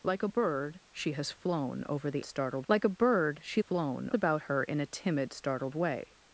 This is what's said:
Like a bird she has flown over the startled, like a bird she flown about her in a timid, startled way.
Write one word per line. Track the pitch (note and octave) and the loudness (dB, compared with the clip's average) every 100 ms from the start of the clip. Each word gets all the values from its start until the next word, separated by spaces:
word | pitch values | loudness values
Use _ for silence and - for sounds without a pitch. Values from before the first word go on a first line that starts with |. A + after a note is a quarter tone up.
Like | - F#3+ | 0 0
a | |
bird | G#3 A#3+ G#3+ C#3 D3 E3+ - | 0 2 2 0 -4 -8 -16
she | - E3 | -4 -2
has | C#3+ C#3+ | -2 -4
flown | - F3+ E3+ C3 C3 - | -2 0 0 0 -4 -4
over | D3 D3 | -2 -2
the | C#3 | -4
startled, | - - C3 C3+ C3 | -4 -2 -2 -2 2
like | G#3 | 4
a | G#3 | 4
bird | F#3 A#3+ G#3+ D3+ D3+ | 4 4 6 2 -2
she | - G#3+ | -2 -2
flown | - F3+ D3+ B2+ C3 | 2 0 0 -2 -2
about | A#3 E3+ D3+ | 0 2 0
her | - C#3 | 2 0
in | B2+ D3 | 2 -2
a | C#3+ | -2
timid, | - F#3+ D3 C3+ | -2 0 0 -2
startled | - C#3+ C3 C3+ | -4 -4 -2 -2
way. | D3+ E3+ B2 - - - | 0 0 -2 -8 -16 -20